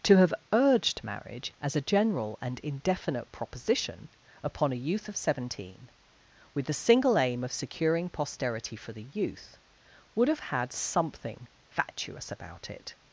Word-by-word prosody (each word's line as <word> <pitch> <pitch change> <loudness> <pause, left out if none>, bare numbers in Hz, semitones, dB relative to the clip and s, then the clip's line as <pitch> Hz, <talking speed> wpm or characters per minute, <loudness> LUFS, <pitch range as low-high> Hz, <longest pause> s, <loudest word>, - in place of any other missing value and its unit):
To 200 -2 +10
have 185 -1 +8 0.2
urged 250 +2 +5
marriage - - -7
as 145 +1 -2
a 150 - +3
general 180 - +2
and 125 0 -5
indefinite 150 -2 -2
proposition - - -2 0.3
upon 150 -3 0
a 125 - -3
youth 195 - -2
of 205 - -6
seventeen, 125 -4 -3 0.6
with 140 -2 -3
the 155 - 0
single 235 - +6
aim 125 -1 +1
of 125 - -4
securing 165 +1 0
posterity 125 -8 -4
for 115 - -11
the 110 +2 -12
youth, 205 - -5 0.6
would 240 +5 +5
have 310 0 -1
had - - -1
something - - -2 0.2
fatuous - - -4
about - - -11
it. - - -11
150 Hz, 145 wpm, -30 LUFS, 125-200 Hz, 0.6 s, To